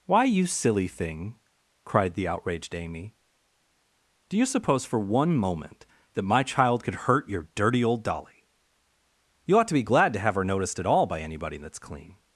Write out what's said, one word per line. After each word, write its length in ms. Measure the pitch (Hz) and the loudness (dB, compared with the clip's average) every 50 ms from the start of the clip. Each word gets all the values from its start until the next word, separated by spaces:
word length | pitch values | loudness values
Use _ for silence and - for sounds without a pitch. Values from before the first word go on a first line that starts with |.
| _ | _
"Why, 200 | - 185 220 262 | 4 4 4 4
you 220 | 269 220 185 185 | 4 4 2 2
silly 400 | 175 - - - 123 107 101 92 | 0 -2 0 2 2 2 2 0
thing!" 520 | 85 - - 92 82 80 80 87 107 123 _ _ _ _ _ _ _ _ _ _ | -2 -4 -6 -6 -6 -6 -8 -10 -10 -12 _ _ _ _ _ _ _ _ _ _
cried 280 | - - 110 98 92 82 | 0 2 2 2 2 -2
the 140 | 104 92 | -2 -2
outraged 480 | 85 87 85 - 95 87 82 - - - | -2 -4 -4 -4 -6 -6 -6 -8 -10 -10
Amy; 400 | 85 85 82 82 82 90 110 _ _ _ _ _ _ _ _ _ _ _ _ _ _ _ _ _ _ _ _ _ _ _ _ | -10 -10 -8 -10 -10 -12 -14 _ _ _ _ _ _ _ _ _ _ _ _ _ _ _ _ _ _ _ _ _ _ _ _
"do 80 | 180 | 0
you 80 | 208 262 | 0 0
suppose 400 | 262 - 247 - - 139 127 - | 2 0 -2 2 2 0 0 0
for 140 | - - 113 | -2 -2 -2
one 360 | 104 98 107 131 147 175 170 | 0 2 0 2 2 2 2
moment 500 | 135 98 92 87 78 73 - - _ - _ _ _ _ _ _ | 2 0 0 -2 -4 -8 -14 -18 _ -20 _ _ _ _ _ _
that 100 | - 98 | -6 0
my 200 | 95 113 127 135 | 2 2 2 2
child 400 | - - - 131 120 120 117 - | 0 2 2 4 4 2 0 -2
could 120 | - 92 | -6 -6
hurt 340 | - - - 123 147 - - | -4 2 2 2 2 2 -4
your 200 | 101 87 78 - _ | -8 -8 -8 -8 _
dirty 280 | - 101 113 127 123 120 | 0 2 2 4 4 2
old 200 | 113 120 113 107 | 2 0 0 -2
dolly? 440 | 101 85 76 76 - _ _ _ _ _ _ _ _ _ _ _ _ _ _ _ _ _ _ _ _ _ _ _ | -4 -4 -4 -8 -14 _ _ _ _ _ _ _ _ _ _ _ _ _ _ _ _ _ _ _ _ _ _ _
You 120 | - 185 | 4 4
ought 100 | 226 226 | 4 4
to 60 | 226 165 | 4 0
be 100 | 139 113 | 0 2
glad 300 | 101 117 151 190 180 113 | 4 4 4 4 2 0
to 60 | 98 | 0
have 160 | 104 110 92 | -2 0 0
her 80 | 98 95 | 0 0
noticed 360 | 95 98 98 92 90 - - | 0 0 0 -2 -2 -4 -4
at 60 | 87 | 0
all 200 | 101 139 185 - | 0 2 2 2
by 160 | 87 87 80 | 0 -4 -8
anybody 360 | 78 78 80 73 80 78 73 | -6 -8 -8 -8 -8 -8 -8
that's 220 | 73 73 76 - - | -10 -14 -14 -16 -16
clean." 380 | - - - 71 78 85 92 _ _ _ _ | -14 -14 -14 -14 -14 -20 -20 _ _ _ _